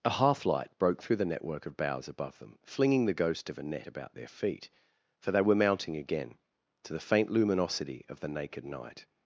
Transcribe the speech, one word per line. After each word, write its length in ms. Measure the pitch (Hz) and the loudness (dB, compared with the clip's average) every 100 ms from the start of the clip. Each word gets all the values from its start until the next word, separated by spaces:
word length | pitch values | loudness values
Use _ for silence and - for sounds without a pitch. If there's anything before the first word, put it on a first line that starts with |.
A 60 | 120 | 0
half 380 | - 135 135 92 | 4 4 4 2
light 220 | 71 62 _ | 0 -4 _
broke 240 | 92 87 | 2 2
through 140 | - 110 | 0 0
the 80 | |
network 420 | 90 80 - 76 78 | 0 -2 -4 -8 -8
of 100 | 71 | -4
boughs 300 | 73 65 67 | -2 -2 -8
above 320 | 71 69 - | -8 -8 -8
them, 180 | - - | -20 -20
flinging 420 | - - 135 135 | -12 2 4 4
the 80 | 113 | 2
ghost 380 | 87 82 80 - | 2 0 0 -6
of 80 | 71 | -8
a 40 | |
net 240 | 73 73 | -6 -6
about 300 | - 69 65 | -8 -12 -12
their 140 | - 60 | -14 -16
feet; 420 | - 104 - - _ _ _ _ _ | -4 -4 -4 -12 _ _ _ _ _
for 140 | - | 0
they 80 | 98 | 4
were 160 | 101 104 | 6 6
mounting 400 | 104 98 - 78 | 4 2 -4 -8
again 400 | 71 80 60 - _ _ _ _ | -4 -4 -6 -14 _ _ _ _
to 80 | - | -10
the 80 | 78 | -10
faint 300 | - 107 107 | 2 2 4
luminosity 760 | 110 107 92 87 - 71 65 - | 2 4 4 2 -2 -6 -10 -14
of 120 | 71 | -8
the 80 | 73 | -6
naked 360 | 76 73 - | -6 -6 -10
night. 440 | 71 69 58 - - _ | -10 -10 -12 -16 -20 _